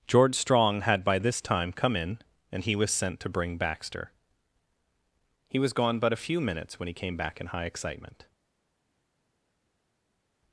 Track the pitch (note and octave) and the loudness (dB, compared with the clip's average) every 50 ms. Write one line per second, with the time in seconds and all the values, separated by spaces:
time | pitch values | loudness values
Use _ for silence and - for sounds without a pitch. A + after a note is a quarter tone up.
0 | _ - - A#2+ C3 C3 B2+ - - - C3+ A#2+ A2+ G#2 G2+ G#2 G2 A#2 G#2 F#2+ | _ 4 6 6 6 6 4 -2 2 4 4 6 6 4 2 2 2 2 2 4
1 | F#2 G2+ F#2+ F#2+ G2 A#2+ B2 - - - G2+ F2+ E2+ F2+ - - - B2+ A#2 F2 | 4 2 2 4 2 0 -2 -2 -2 0 0 0 0 -2 -2 0 0 0 2 0
2 | D#2+ F2 A2 - - _ _ _ _ _ - F#2+ F2+ A#2 G#2 G2+ G#2+ G#2 - - | -2 -4 -6 -8 -12 _ _ _ _ _ -8 -6 -2 -2 0 2 0 0 0 -2
3 | G#2 F#2 - - - F#2+ F2+ F#2 E2+ F2 F2 E2+ F#2+ D#2+ D#2 - - - - F2 | -2 -4 -4 -4 -8 -4 -4 -2 -4 -4 -2 -2 -2 -2 -2 -6 -10 -10 -10 -10
4 | - - _ _ _ _ _ _ _ _ _ _ _ _ _ _ _ _ _ _ | -10 -12 _ _ _ _ _ _ _ _ _ _ _ _ _ _ _ _ _ _
5 | _ _ _ _ _ _ _ _ _ _ - C3 C3+ B2+ - - A#2+ A#2 A#2 A2+ | _ _ _ _ _ _ _ _ _ _ -2 0 0 0 2 2 2 2 2 2
6 | A#2 A#2 A#2 - - - E3 F3 D3+ G#2+ E2+ D#2+ D#2+ - - - F2 F2 F2 - | 2 0 0 0 -4 -4 -2 -2 0 -2 -2 -4 -6 -10 -10 -8 -8 -8 -6 -6
7 | - F#2 F2 E2 E2 D#2+ - - F2 F2 - F2 E2+ E2+ - - - E2 C#2+ - | -6 -6 -4 -4 -4 -6 -6 -8 -10 -8 -6 -6 -6 -6 -6 -6 -8 -8 -8 -8
8 | - - - _ - _ _ _ _ _ _ _ _ _ _ _ _ _ _ _ | -14 -18 -20 _ -20 _ _ _ _ _ _ _ _ _ _ _ _ _ _ _
9 | _ _ _ _ _ _ _ _ _ _ _ _ _ _ _ _ _ _ _ _ | _ _ _ _ _ _ _ _ _ _ _ _ _ _ _ _ _ _ _ _
10 | _ _ _ _ _ _ _ _ _ _ | _ _ _ _ _ _ _ _ _ _